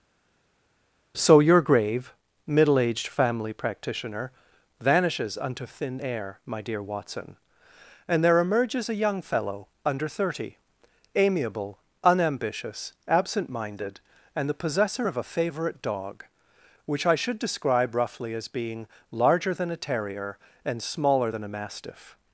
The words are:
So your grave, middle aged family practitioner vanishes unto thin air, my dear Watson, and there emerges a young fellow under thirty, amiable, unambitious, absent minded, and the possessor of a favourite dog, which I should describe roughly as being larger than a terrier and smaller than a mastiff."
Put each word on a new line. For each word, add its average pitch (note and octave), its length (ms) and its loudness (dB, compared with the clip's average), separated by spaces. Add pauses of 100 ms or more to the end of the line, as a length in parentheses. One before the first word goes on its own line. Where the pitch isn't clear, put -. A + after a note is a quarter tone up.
(1160)
So D3+ 220 10
your D#3+ 220 8
grave, B2 500 2 (340)
middle D3 320 4
aged A#2 300 0
family A#2 460 -2
practitioner A2+ 800 -6 (500)
vanishes C#3 580 0
unto C3 240 -6
thin C3 380 -8
air, A2+ 440 -6
my A2+ 160 -8
dear G#2+ 220 -6
Watson, G2+ 540 -10 (720)
and E3 160 2
there E3+ 160 6
emerges A3 480 -2
a A3+ 80 -4
young G3+ 260 -2
fellow G2+ 460 -4 (180)
under C#3+ 220 -2
thirty, D3 500 -4 (560)
amiable, A2+ 640 0 (240)
unambitious, C#3+ 920 2 (120)
absent - 420 0
minded, G#2 520 -8 (340)
and C#3+ 140 -2
the D3 120 -4
possessor F#3+ 480 0
of C3+ 120 -2
a A2+ 60 -4
favourite E3 580 -4
dog, G2+ 420 -6 (640)
which D3 200 -2
I E3+ 100 6
should A#3 220 -4
describe B2 560 0
roughly A#2 380 -2
as A2+ 160 -6
being A2+ 380 -6 (260)
larger D#3+ 420 2
than F3 160 -4
a E3 120 -8
terrier G2+ 560 -4 (260)
and A#2+ 180 -4
smaller C#3 480 0
than A2 160 -4
a G2+ 60 -8
mastiff." - 680 -12 (140)